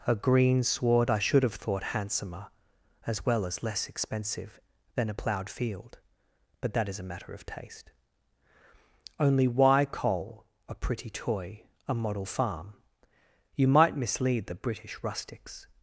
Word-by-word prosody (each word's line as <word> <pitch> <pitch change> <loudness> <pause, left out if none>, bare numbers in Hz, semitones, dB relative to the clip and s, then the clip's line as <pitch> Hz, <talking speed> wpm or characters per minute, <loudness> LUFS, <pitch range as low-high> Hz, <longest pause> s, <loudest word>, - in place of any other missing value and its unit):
A 120 - +4
green 130 +3 +4
sward 120 -1 +3
I 110 -2 +3
should 135 +6 +4
have 115 -5 +1
thought 100 -2 -3
handsomer, 100 -4 -3 0.6
as 115 -2 -3
well 115 -5 +2
as 90 +4 -5
less 110 -4 -2
expensive, 105 -1 -5 0.4
than 120 -3 0
a - - -4
ploughed 100 -2 -3
field, 110 -7 -6 0.6
but - - -3
that 115 -4 0
is 95 +1 -6
a - - -9
matter 85 -2 -10
of - - -14
taste. - - -13 1.3
Only 135 -3 +5
why 135 +3 +6
coal 140 - -3 0.2
a - - -8
pretty - - -5
toy 95 +3 -5 0.2
a 135 - -1
model 105 -4 -3
farm? 100 -4 -3 0.8
You 135 - +4
might 155 +3 +7
mislead 125 -1 0
the 90 - -7
British 115 +4 -7
rustics." - - -8
115 Hz, 150 wpm, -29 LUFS, 100-130 Hz, 1.3 s, might